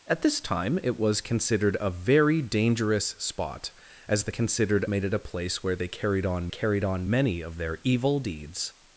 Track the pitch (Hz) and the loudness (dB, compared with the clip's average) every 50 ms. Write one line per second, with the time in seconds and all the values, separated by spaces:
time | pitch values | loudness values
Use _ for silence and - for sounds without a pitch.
0 | _ - - - - 302 294 - - - - 85 - - 165 185 - 123 110 - | _ -2 -2 2 2 0 0 0 -2 -2 -2 0 2 0 0 0 0 -2 0 2
1 | 110 107 107 - - - 120 113 - - 117 101 104 101 98 - 104 98 87 90 | 2 2 2 2 0 -2 -2 -2 2 2 2 2 2 2 2 2 -2 -2 -4 -2
2 | 87 113 135 156 151 147 156 165 143 107 - 107 110 117 117 113 113 107 107 104 | 2 4 4 6 6 4 4 2 0 0 0 2 4 4 2 2 2 0 0 0
3 | - - - - - - - - 87 71 64 - - - - - - - - - | 0 -4 -6 -6 -8 -8 -6 -6 -6 -6 -8 -10 -12 -14 -14 -16 -20 -20 -20 -18
4 | - - 107 110 - - - - 117 107 - - 110 95 104 101 95 101 101 101 | -2 0 0 0 0 -4 -2 -2 -2 0 2 0 2 2 2 2 2 2 0 0
5 | 95 98 101 101 - - - 90 87 90 - - - 95 92 87 90 87 - - | 0 0 -2 -2 -4 -6 -6 -6 -4 -4 -6 -4 -2 -2 -2 -2 -4 -6 -6 -2
6 | - 104 98 95 90 92 90 90 87 87 - - - 107 104 101 98 95 95 90 | 0 0 2 2 2 0 0 0 -2 -4 -4 -2 0 2 2 2 2 0 -2 -2
7 | 90 95 113 127 139 123 87 85 80 82 82 82 82 80 82 - - 127 127 120 | 0 0 2 2 2 0 0 -2 -6 -8 -6 -6 -4 -4 -4 -2 0 0 0 2
8 | 123 139 143 143 131 107 80 76 73 73 87 - - - - _ - _ _ | 2 0 0 0 -2 -4 -8 -8 -12 -12 -10 -10 -10 -10 -12 _ -20 _ _